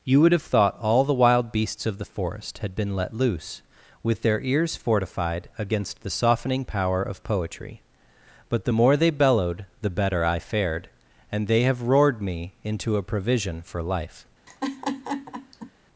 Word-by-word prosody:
You 135 +2 +5
would 170 +1 +8
have 175 -2 +4
thought 100 -9 +3
all 115 +4 +4
the 145 +1 +1
wild 120 -2 +5
beasts 110 0 -2
of 110 -2 -3
the 105 - -6
forest - - -6
had 95 -3 -6
been 100 -2 -2
let 95 +1 -3
loose, 110 -9 -2 0.4
with 115 -1 -1
their 110 -2 +2
ears 150 +6 +1
fortified 90 -6 -2
against 105 -2 -3
the - - -7
softening 120 +6 +1
power 95 -4 -1
of 100 -1 -8
poetry: 90 -6 -5 0.7
but 115 - -1
the 120 - +1
more 120 +5 +6
they 165 +3 +4
bellowed, 110 - +2 0.2
the 105 -3 -1
better 95 -2 0
I 85 0 +1
fared, 90 -7 -2 0.4
and 105 0 -2
they 115 +1 +5
have 130 -1 +2
roared 135 -1 +4
me 90 -1 -5
into 105 +1 -2
a 100 - 0
provision 100 -3 -1
for 85 0 -7
life. 85 -2 -6
110 Hz, 165 wpm, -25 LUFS, 95-125 Hz, 0.7 s, would